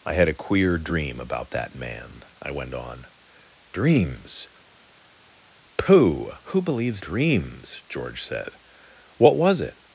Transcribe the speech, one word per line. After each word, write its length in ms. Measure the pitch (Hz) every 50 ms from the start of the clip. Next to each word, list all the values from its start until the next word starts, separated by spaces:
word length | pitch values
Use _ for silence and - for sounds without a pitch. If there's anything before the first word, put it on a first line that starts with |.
| _
"'I 100 | 76 78
had 140 | 90 87
a 60 | 80 78
queer 440 | - - - 101 98 95 90 87
dream 420 | 82 80 92 85 80 76 67 60 62
about 320 | 62 62 64 60 60 -
that 240 | - 62 58 - -
man,' 480 | 65 62 60 57 57 60 60 - 60 - - - -
I 80 | - -
went 240 | 69 71 65 64 64
on. 320 | 62 62 62 62 64 62 - _ _ _ _ - - - - _ _ _ _
"'Dreams! 800 | - 90 113 160 165 127 87 69 62 53 50 - - - - - _ - - _ _ _ - _ _ _ _ _ _ _ - - _ _ _ _ _ _ _ _ _
Pooh! 540 | - - - 190 175 127 90 73 64 57 - - - -
Who 160 | - - 190
believes 420 | 180 175 143 113 117 123 110 98
dreams!' 840 | - - 87 113 147 165 143 92 71 62 62 64 62 - - - -
George 340 | _ - 67 62 64 62 -
said. 340 | - - 64 55 50 - - - _ - - - - - - - - - -
'What 200 | - 117 - -
was 240 | 143 165 190 196 139
it? 160 | 80 58 - _ _ _